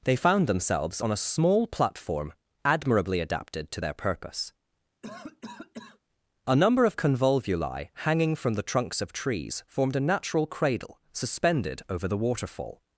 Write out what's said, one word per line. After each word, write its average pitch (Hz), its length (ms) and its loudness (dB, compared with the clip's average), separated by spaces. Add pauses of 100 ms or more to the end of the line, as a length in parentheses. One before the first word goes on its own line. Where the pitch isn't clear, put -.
They 131 120 4
found 175 340 4
themselves 87 540 0
on 113 120 0
a 107 60 0
small 190 500 2
platform 76 680 -2 (320)
admirably 117 540 2
adapted 80 520 -4
to - 100 -8
their 76 140 -4
purpose. - 600 -6 (1900)
A 131 80 4
number 233 300 6
of 208 120 2
convolvuli 110 960 2
hanging 160 420 0
from 120 200 -2
the 101 80 -2
trunks - 380 -2
of 101 120 -6
trees 85 540 -6
formed 131 280 0
a 135 60 0
natural 160 440 0
cradle - 540 -2 (140)
suspended 127 760 0
over 92 180 -2
the 101 100 0
waterfall. 104 640 -4 (180)